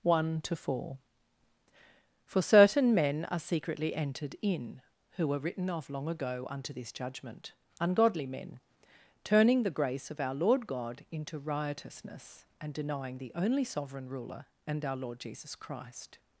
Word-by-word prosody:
One 160 -2 +3
to 170 +2 -3
four. 135 -3 -5 1.3
For 190 - +1
certain 215 +6 +9
men 150 -1 +2
are 175 - -3
secretly 155 0 -2
entered 145 -2 -4
in 170 - -3 0.3
(who 170 -4 -1
were 145 0 0
written 175 +5 -3
of 160 -6 -5
long 140 +2 -5
ago 130 -6 -4
unto 140 +1 -7
this 125 -3 -9
judgment), 125 0 -9 0.3
ungodly 180 -1 +3
men, 130 0 -10 0.6
turning 220 +4 +7
the 205 - +1
grace 140 -4 -2
of 155 - -10
our 130 -2 -1
Lord 230 - +3
God 125 - -6
into 155 -1 -7
riotousness 145 0 -7
and 150 -1 -8
denying 140 -3 -5
the 130 -2 -10
only 230 +11 +2
sovereign 135 - -6
Ruler 130 -2 -9 0.2
and 150 0 -4
our 135 -2 -2
Lord 125 -2 -7
Jesus - - -10
Christ. - - -12
150 Hz, 150 wpm, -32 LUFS, 135-170 Hz, 1.3 s, certain